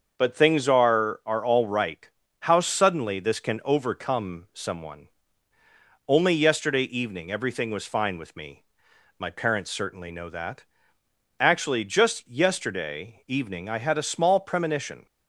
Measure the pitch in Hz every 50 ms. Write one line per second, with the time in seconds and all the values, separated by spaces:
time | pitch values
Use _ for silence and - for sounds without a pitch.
0 | _ _ _ _ 127 123 - - 151 156 160 151 123 135 135 127 123 117 113 110
1 | 110 107 - - _ 113 110 113 104 123 117 123 117 101 101 107 101 85 76 _
2 | - _ _ _ _ _ _ _ - - 170 175 170 - - - 196 196 175 160
3 | 120 107 98 95 90 110 110 - - 123 113 110 - 131 143 147 123 123 98 _
4 | - - 135 120 104 92 87 85 90 _ _ - - 107 92 85 80 78 73 73
5 | 85 _ _ _ _ _ _ _ _ _ _ _ _ _ _ _ _ _ _ _
6 | _ - 135 160 175 185 175 151 151 156 151 - - 156 139 131 131 - 123 123
7 | 123 113 98 90 80 87 101 107 127 127 117 - 123 113 107 98 - - - 110
8 | 107 101 92 82 80 - _ 87 76 71 69 _ _ _ _ _ _ _ _ _
9 | _ _ _ _ 95 85 - - - 117 110 104 87 - - - 104 95 - 95
10 | 87 85 85 85 87 85 82 85 82 95 131 - _ _ _ _ _ _ _ _
11 | _ _ _ _ _ _ _ _ 127 156 175 - - 151 131 117 107 101 - 185
12 | 226 220 - - _ _ 120 127 175 185 180 - - 120 92 92 82 76 73 76
13 | 90 113 - _ _ - 127 139 131 98 92 85 87 104 113 113 120 156 156 151
14 | 143 - - - 165 175 190 190 190 - - 180 170 156 151 139 - - 78 60
15 | - _ _ _ _